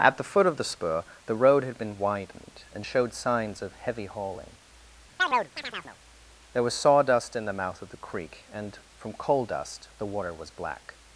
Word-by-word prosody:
At - - +8
the - - -4
foot 200 -2 +5
of 175 - +2
the - - -2
spur 80 +1 -2 0.2
the 115 - 0
road 135 +4 +7
had 130 -2 -7
been 105 -3 -8
widened 100 -2 -4
and 105 -1 -9
showed 120 0 +1
signs 115 -5 -1
of 100 - -8
heavy 115 -4 -6
hauling. 95 -1 -9 2.0
There 120 - +2
was 120 -1 +1
sawdust 140 -5 +5
in 110 - -3
the 100 - -3
mouth 95 -2 -5
of - - -16
the - - -18
creek - - -10
and, 105 -1 -10 0.2
from 110 - -11
coal 135 +3 +1
dust, - - -7
the 105 - -5
water 100 -4 -5
was 80 - -13
black. - - -10
110 Hz, 185 wpm, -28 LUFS, 100-125 Hz, 2.0 s, At